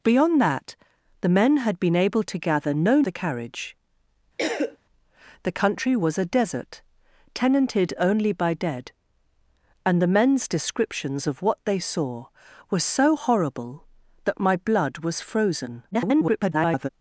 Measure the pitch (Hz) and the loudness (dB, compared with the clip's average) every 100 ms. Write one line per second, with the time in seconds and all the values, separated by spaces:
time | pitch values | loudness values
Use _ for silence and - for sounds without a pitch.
0 | 226 247 330 320 185 139 - - _ _ | 4 4 4 4 2 0 -8 -20 _ _
1 | _ _ 175 185 240 294 233 185 180 170 | _ _ 2 4 4 4 0 0 0 2
2 | 196 226 - 175 - 147 151 147 180 285 | 2 0 -2 -6 -2 0 0 0 2 4
3 | 254 - 175 123 117 - - _ _ _ | 2 -2 -6 -6 -8 -12 -14 _ _ _
4 | _ _ _ - - 453 285 - _ _ | _ _ _ -6 -4 -2 -6 -8 _ _
5 | _ _ - - 185 - 202 175 262 247 | _ _ -20 -10 -8 -2 -2 0 -2 0
6 | 165 175 175 254 226 123 - - _ _ | 0 -2 0 0 0 -4 -10 -20 _ _
7 | _ _ _ - 254 277 262 214 180 - | _ _ _ -2 0 2 2 0 -2 0
8 | 180 220 208 196 170 165 175 127 - _ | 0 2 0 0 -2 -2 -4 -6 -12 _
9 | _ _ _ _ _ _ _ _ 190 175 | _ _ _ _ _ _ _ _ 0 2
10 | 175 196 254 269 - 160 - - 226 - | 4 4 4 2 0 -4 -4 -2 -4 -4
11 | 143 139 151 135 196 - - 196 - - | -6 -4 -4 -2 -2 -2 -2 -4 -4 -4
12 | 139 117 120 _ - - _ 180 - - | -4 -8 -16 _ -20 -20 _ -2 0 2
13 | 285 302 - 226 151 - 120 135 - _ | 2 2 0 0 0 -4 -12 -14 -20 _
14 | _ _ - - 190 185 - 214 143 135 | _ _ -6 -2 0 0 0 0 0 -4
15 | 165 160 - 220 214 156 120 120 _ 214 | -6 -6 -4 -2 0 -2 -8 -12 _ -4
16 | 208 294 262 220 196 156 165 156 139 _ | 0 0 2 0 0 0 0 -2 -6 _